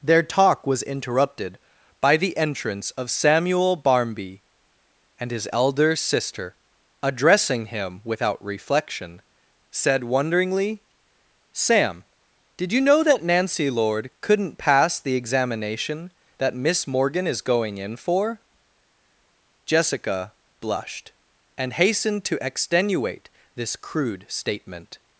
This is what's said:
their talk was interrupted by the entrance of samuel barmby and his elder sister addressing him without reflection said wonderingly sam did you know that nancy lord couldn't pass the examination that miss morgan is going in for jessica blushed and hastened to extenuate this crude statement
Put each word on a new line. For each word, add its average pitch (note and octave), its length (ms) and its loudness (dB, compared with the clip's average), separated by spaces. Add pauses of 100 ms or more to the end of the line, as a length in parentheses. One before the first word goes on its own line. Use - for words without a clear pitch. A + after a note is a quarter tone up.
their D#3+ 200 6
talk F#3+ 420 4
was C3 160 0
interrupted B2+ 760 -2 (400)
by D3 180 4
the F3 180 -2
entrance B2+ 560 -4
of B2 200 -8
samuel F3+ 680 2
barmby A2+ 640 0 (800)
and A#2+ 100 -6
his A#2 240 -6
elder C#3 420 2
sister - 600 -4 (480)
addressing C3+ 640 2
him G2 360 -6
without A2+ 400 -2
reflection G2 800 -4 (480)
said C3+ 340 0
wonderingly F#3 800 0 (720)
sam A#2 500 2 (540)
did F3+ 160 -4
you B3+ 80 2
know C#4+ 220 4
that D4 180 4
nancy F3 480 0
lord A2 400 0 (120)
couldn't G3+ 360 0
pass D3 420 2
the C3+ 140 -4
examination B2 960 -4 (260)
that C3 180 -2
miss D3 320 -2
morgan C#3 400 0
is B2+ 140 -4
going A2+ 360 0
in G2+ 200 -8
for G#3 440 -2 (1200)
jessica A2 680 0 (280)
blushed - 500 -6 (460)
and B2+ 160 -4
hastened G#3 540 0
to E3 160 -2
extenuate D#3+ 880 -2 (240)
this A#2+ 220 -6
crude A2+ 520 -4
statement - 680 -8 (220)